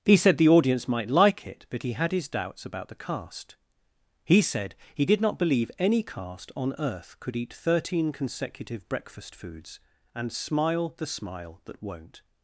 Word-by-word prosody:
He 205 0 +9
said 185 0 +5
the 160 -1 +8
audience 130 -7 +6
might 120 -2 -2
like 195 +6 +5
it, - - -15
but 120 - -7
he 125 -2 -3
had 165 +6 -1
his 180 -6 -2
doubts - - -7
about - - -9
the - - -16
cast. - - -9 0.7
He 185 +6 +7
said 100 - -2 0.2
he 145 - +1
did 210 +6 +3
not 215 -1 0
believe 140 -10 +1
any 220 +5 +2
cast 95 - -12
on 135 +1 -3
earth 115 - -6
could 125 -1 -8
eat 120 0 -5
thirteen 165 -1 0
consecutive 125 -6 -8
breakfast - - -9
foods, 80 -3 -14 0.4
and 120 -1 -6
smile 165 +2 -1
the 160 - -6
smile 90 - -9
that - - -15
won't. 85 -6 -12
140 Hz, 180 wpm, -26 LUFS, 115-170 Hz, 0.7 s, He